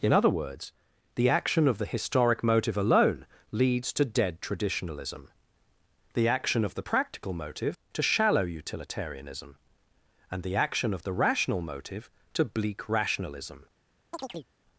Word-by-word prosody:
In - - +3
other - - +7
words, - - -5 0.4
the 125 +1 +4
action 165 0 +3
of 125 -6 +3
the 105 - -2
Historic 120 +2 +2
Motive 115 -1 +3
alone - - +4 0.3
leads 125 +2 +1
to 145 - +4
dead 105 - -1
traditionalism, - - -4 0.8
the 115 -1 +3
action 120 -2 +2
of 95 -2 -6
the - - -4
Practical 95 - -1
Motive 75 -3 -5 0.2
to - - -2
shallow 215 - +4
utilitarianism, 70 -4 -8 0.7
and 95 -1 -5
the 95 +1 -4
action 105 0 +1
of 85 - -8
the 95 - -4
Rational 90 - +2
Motive 75 -4 -9 0.2
to - - +3
bleak 105 -1 -4
rationalism. 110 -1 -2
105 Hz, 135 wpm, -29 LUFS, 90-120 Hz, 0.8 s, other